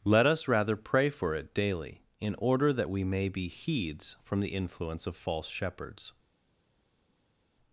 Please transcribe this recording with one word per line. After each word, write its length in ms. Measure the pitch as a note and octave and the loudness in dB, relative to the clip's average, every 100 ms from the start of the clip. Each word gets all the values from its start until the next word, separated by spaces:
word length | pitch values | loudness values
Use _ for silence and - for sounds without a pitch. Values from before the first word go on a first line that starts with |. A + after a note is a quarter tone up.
Let 220 | G#2 G#2+ | 6 6
us 220 | C3 D#3+ - | 6 2 2
rather 280 | A2 G#2 | 2 2
pray 360 | G#2+ - C3 C#3+ | -2 2 2 2
for 240 | C#3+ E2+ | 0 -2
it 180 | D#2 D2 | -2 -2
daily, 480 | - G2+ F2+ C#2 - _ _ | 0 0 0 -6 -14 _ _
in 140 | G#2+ F#2 | -6 -2
order 340 | A#2+ C3 D3 | 0 4 2
that 160 | B2+ E2 | 2 0
we 140 | G2 | 0
may 260 | F#2+ F#2+ G2 | 0 0 -2
be 180 | F#2+ F2 | -2 -6
heeds 680 | - - D3 E2 D2+ - - | -6 -4 -2 -2 -6 -10 -12
from 160 | - G2+ | -4 -2
the 160 | G2+ | 0
influence 500 | F#2+ F#2 - E2 E2 | -2 -6 -6 -6 -4
of 100 | - | -8
false 320 | F2 - D#2+ - | -6 -4 -4 -6
shepherds. 680 | - F#2 - - - - _ _ _ _ _ _ _ _ _ _ _ _ _ _ _ _ | -6 -6 -6 -14 -12 -16 _ _ _ _ _ _ _ _ _ _ _ _ _ _ _ _